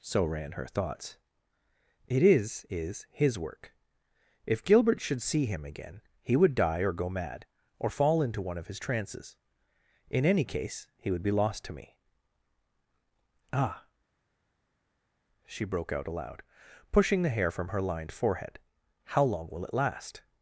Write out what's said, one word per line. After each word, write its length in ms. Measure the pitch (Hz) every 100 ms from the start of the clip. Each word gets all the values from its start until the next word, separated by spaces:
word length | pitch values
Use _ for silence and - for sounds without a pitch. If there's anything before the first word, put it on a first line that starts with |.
so 240 | - 107
ran 280 | 82 78 73
her 120 | -
thoughts. 520 | 65 - 82 - - - _ _ _ _ _ _ _ _ _
"It 160 | 127
is 420 | 151 151 104 - -
is 360 | 87 82 104 -
his 260 | - 147 110
work. 360 | 80 - - _ _ _ _ _ _ _ -
If 160 | 110
Gilbert 380 | - 214 233 -
should 200 | - 127
see 240 | - 156
him 200 | 123 80
again 360 | 73 - - 85 _ _
he 140 | - 127
would 180 | 180
die 240 | 120 82 82
or 140 | 95
go 160 | 87 90
mad, 380 | 92 82 60 - _ _ _
or 100 | 110
fall 340 | - 147 165
into 180 | 135 107
one 160 | 92 87
of 100 | 82
his 120 | 98
trances. 560 | - 117 98 - - _ _ _ _ _ _ _ _
In 160 | 127
any 200 | 147 196
case 420 | 120 73 - - - _
he 120 | 104
would 140 | 87
be 80 | 101
lost 320 | 101 107 -
to 80 | -
me. 260 | 73 - _ _ _ _ _ _ _ _ _ _ _ _ _ _ _ _
Ah!" 360 | 131 139 - _ _ _ _ _ _ _ _ _ _ _ _ _ _ _ _
she 180 | _ -
broke 300 | 98 90 -
out 160 | 71 71
aloud, 340 | 82 60 - - _ - - _
pushing 300 | 208 - 190
the 140 | 175
hair 160 | 113 87
from 180 | - 87
her 120 | 101
lined 300 | 95 82 80
forehead. 480 | - 113 90 - - _ _ _ _
"How 180 | - 143
long 240 | 139 87 80
will 140 | 82
it 100 | 90
last?" 500 | 120 139 - - - _ _